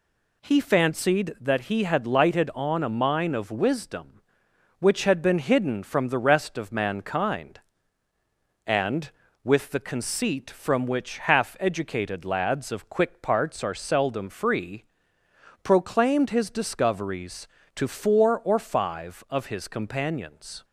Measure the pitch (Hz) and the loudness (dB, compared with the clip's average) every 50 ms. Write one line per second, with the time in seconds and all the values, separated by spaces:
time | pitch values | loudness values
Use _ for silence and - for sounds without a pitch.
0 | _ _ _ _ _ _ _ _ - - 285 285 - - 208 175 165 160 156 - | _ _ _ _ _ _ _ _ -2 2 2 2 4 4 4 4 4 4 0 0
1 | - 190 185 196 208 170 - _ 123 139 135 131 127 - 214 226 208 170 165 143 | 0 0 2 2 0 -4 -8 _ 0 0 0 0 0 -2 -2 -2 0 0 0 0
2 | 113 117 123 131 147 170 170 175 165 - - 127 139 147 160 165 156 120 110 117 | 0 2 4 4 4 4 4 0 -2 -2 -4 -6 -2 -2 -2 -2 -2 -2 0 0
3 | 127 139 147 156 170 170 143 113 101 98 113 113 180 254 277 233 - _ - 87 | 0 0 0 0 -2 -2 -2 -4 -4 -6 -4 0 0 0 0 -2 -4 _ -12 -12
4 | 78 67 - - _ _ _ _ _ _ _ _ _ _ _ _ 170 196 196 - | -12 -14 -20 -20 _ _ _ _ _ _ _ _ _ _ _ _ 2 2 2 4
5 | - 196 190 170 151 185 180 175 135 139 247 277 196 147 113 101 95 - - 147 | 2 2 2 4 4 2 2 2 2 4 2 4 4 0 -2 -4 -6 -2 -2 -2
6 | 127 123 131 127 113 135 147 156 - - - 123 107 - 113 110 107 101 98 101 | 0 0 -2 0 4 4 4 4 2 -6 -8 -10 -8 -6 -2 0 0 0 -2 -4
7 | - - - 156 196 214 151 87 78 67 - - _ _ _ _ _ _ _ _ | -8 -4 -4 -2 -2 -2 -4 -6 -8 -14 -20 -20 _ _ _ _ _ _ _ _
8 | _ _ _ _ _ _ _ _ _ _ _ _ _ - 110 104 95 98 127 165 | _ _ _ _ _ _ _ _ _ _ _ _ _ 0 0 0 0 0 -2 -4
9 | 156 - _ _ _ _ _ _ _ 117 139 135 - - - 135 - - 147 123 | -6 -8 _ _ _ _ _ _ _ 2 2 2 2 -4 -8 -8 -6 -6 -8 -6
10 | 113 - - - 247 226 147 135 - - - - - - 139 127 127 123 127 123 | -6 -6 -6 -4 -2 -2 -4 -4 -8 -14 -20 -10 -2 0 0 0 0 -2 -2 -4
11 | - - - - - - 156 139 117 - - - 185 190 165 170 156 - - 120 | -4 -6 -14 -6 2 4 4 4 4 0 -6 -4 -2 -2 -2 -2 -8 -4 -4 -4
12 | 104 92 98 90 82 92 95 92 90 101 135 143 131 - 120 98 - _ - - | -4 -4 -6 -8 -4 -4 -2 0 0 0 -2 -2 -4 -8 -8 -10 -10 _ -2 -2
13 | 175 - - _ - - 117 107 139 160 - - - 104 95 - - - 160 139 | -2 -2 -2 _ -2 0 0 0 0 -2 -6 -6 -6 -6 -6 -6 -4 -2 0 0
14 | 139 139 113 110 98 95 - - - 226 226 127 87 87 98 110 _ _ _ _ | 0 0 -2 -6 -8 -8 -8 -4 -2 -2 -2 -2 -4 -8 -14 -16 _ _ _ _
15 | _ _ _ _ _ _ _ _ _ - - _ _ - 196 185 180 - - 226 | _ _ _ _ _ _ _ _ _ -20 -20 _ _ 4 4 4 4 2 2 2
16 | 233 262 285 294 277 220 208 240 220 - - 214 - - - - 131 117 107 92 | 4 4 4 2 2 2 0 -2 -2 -2 -6 -6 -6 -6 -2 2 2 2 2 0
17 | 101 98 95 90 90 87 - - - _ _ _ _ _ _ - 139 127 - - | -4 -6 -6 -6 -8 -12 -14 -16 -18 _ _ _ _ _ _ -4 -4 -4 -4 -2
18 | - 214 208 214 220 226 233 - - 180 208 220 - - - 127 101 87 82 82 | 2 4 6 6 6 4 4 0 0 0 0 0 0 0 0 0 0 0 -4 -8
19 | 82 90 90 - - _ 139 139 127 - 110 95 - - - 113 107 101 - 135 | -10 -12 -14 -18 -12 _ -6 -6 -4 -4 -8 -8 -8 -8 -6 -6 -6 -6 -6 -4
20 | 139 156 165 135 90 76 73 _ - - - - _ _ | -4 -4 -4 -6 -8 -12 -16 _ -20 -18 -18 -18 _ _